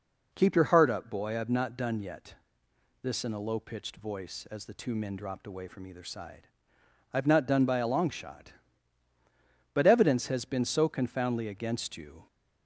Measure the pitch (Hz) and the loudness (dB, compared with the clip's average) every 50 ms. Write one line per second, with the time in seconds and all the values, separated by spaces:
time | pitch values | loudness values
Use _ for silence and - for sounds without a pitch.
0 | _ _ _ _ _ _ _ - 190 196 - 170 156 - 180 165 156 127 110 92 | _ _ _ _ _ _ _ 2 2 4 6 4 4 8 8 8 8 8 4 -2
1 | - - 117 98 104 107 110 117 110 110 123 123 131 113 123 123 127 117 113 107 | -4 -6 -6 -4 -4 -2 -2 -4 0 0 2 0 0 -2 -4 -4 -4 -4 -2 -4
2 | 101 92 80 - _ - - _ _ _ _ _ _ _ _ _ _ _ _ _ | -6 -8 -10 -12 _ -20 -20 _ _ _ _ _ _ _ _ _ _ _ _ _
3 | - 131 117 - - 117 110 104 104 110 110 110 _ - 113 107 - - - - | -6 -6 -6 -4 -4 -6 -6 -6 -4 -4 -6 -6 _ -8 -12 -10 -10 -12 -14 -10
4 | 110 107 104 98 92 82 - - - - 107 104 - - 107 - - 127 117 110 | -10 -8 -8 -8 -10 -12 -14 -16 -14 -12 -12 -12 -12 -12 -14 -10 -6 -4 -4 -4
5 | 107 101 98 95 101 98 95 92 - 110 92 92 92 92 - 98 95 95 87 87 | -4 -4 -6 -6 -8 -8 -10 -10 -12 -12 -10 -10 -10 -12 -12 -14 -14 -14 -14 -16
6 | 90 - - 104 87 82 - - _ _ _ _ _ _ _ _ _ _ _ _ | -14 -14 -12 -12 -12 -14 -16 -20 _ _ _ _ _ _ _ _ _ _ _ _
7 | _ _ - 135 131 143 156 160 135 120 139 135 131 127 127 123 120 117 127 151 | _ _ -4 0 4 4 4 4 4 2 2 2 4 2 2 0 0 0 0 0
8 | 180 151 - - - 76 69 71 76 - - _ _ _ _ _ _ _ _ _ | 0 -2 -4 -6 -14 -14 -16 -18 -20 -20 -20 _ _ _ _ _ _ _ _ _
9 | _ _ _ _ _ _ _ _ _ _ _ _ _ _ _ 143 143 180 233 240 | _ _ _ _ _ _ _ _ _ _ _ _ _ _ _ 4 6 6 8 8
10 | 208 156 127 120 - - 135 123 117 _ 135 127 120 - - 156 156 156 - - | 6 4 4 2 0 -2 -4 -6 -4 _ -2 -2 -2 0 2 0 0 0 0 -2
11 | 127 117 - 131 123 123 120 117 113 107 98 - 113 113 120 120 - - - - | -4 -2 -2 -4 -2 -2 -2 -4 -4 -6 -8 -6 -4 -4 -4 -4 -6 -10 -10 -12
12 | 76 73 73 80 - _ _ _ _ _ _ _ _ | -14 -14 -16 -20 -20 _ _ _ _ _ _ _ _